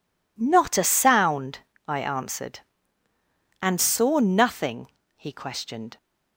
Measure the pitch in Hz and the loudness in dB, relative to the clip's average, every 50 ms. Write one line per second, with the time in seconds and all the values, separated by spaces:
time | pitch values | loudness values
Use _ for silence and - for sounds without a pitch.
0 | _ _ _ _ _ _ _ 208 226 269 349 359 302 - - - 170 - - - | _ _ _ _ _ _ _ -4 0 4 4 4 4 4 0 0 0 2 0 4
1 | - 262 254 220 190 165 151 139 135 131 - - _ _ _ _ _ - 147 139 | 4 4 4 4 4 2 0 -2 -6 -10 -12 -14 _ _ _ _ _ -6 -6 -4
2 | - - 143 131 131 - - - 127 123 - - _ _ _ _ _ _ _ _ | -4 -4 -4 -6 -6 -6 -8 -10 -10 -12 -12 -18 _ _ _ _ _ _ _ _
3 | _ _ _ _ _ _ _ _ _ _ _ _ 202 190 180 175 - - - - | _ _ _ _ _ _ _ _ _ _ _ _ -2 -2 0 0 0 0 2 2
4 | 226 262 311 302 233 190 185 202 240 240 - - 160 131 113 123 127 _ _ _ | 2 2 4 4 4 4 4 4 2 2 2 -4 -6 -6 -6 -8 -14 _ _ _
5 | _ _ _ _ - 151 - - - 135 120 - - - 123 113 110 117 - _ | _ _ _ _ -14 -12 -12 -10 -12 -10 -8 -8 -10 -10 -10 -10 -10 -12 -14 _
6 | _ _ _ _ _ _ _ | _ _ _ _ _ _ _